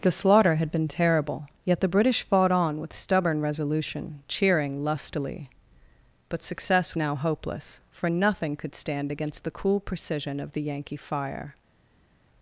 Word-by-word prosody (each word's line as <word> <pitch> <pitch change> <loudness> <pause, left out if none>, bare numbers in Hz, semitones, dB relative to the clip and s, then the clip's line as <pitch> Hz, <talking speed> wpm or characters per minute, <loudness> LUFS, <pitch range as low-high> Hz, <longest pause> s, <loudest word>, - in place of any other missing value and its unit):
The 185 - +4
slaughter 195 -1 +6
had 160 -1 -1
been 160 -1 0
terrible, 155 -1 +1 0.2
yet 180 -2 +2
the 190 - +2
British 215 +7 +4
fought 185 -2 +4
on 165 -4 +2
with 160 +1 -8
stubborn 175 -5 +2
resolution, 150 0 -3
cheering 150 -8 +2
lustily. 150 -1 -4 0.8
But - - -6
success 185 -3 +1
now 150 -2 0
hopeless, 150 - -4
for 175 - -3
nothing 170 -4 +1
could 150 -1 -9
stand 145 -1 -3
against 150 0 -6
the 165 - -4
cool 200 +3 0
precision 150 -7 -4
of 145 - -8
the 150 - -3
Yankee 145 0 -6
fire. 140 0 -6
155 Hz, 150 wpm, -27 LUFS, 145-180 Hz, 0.8 s, slaughter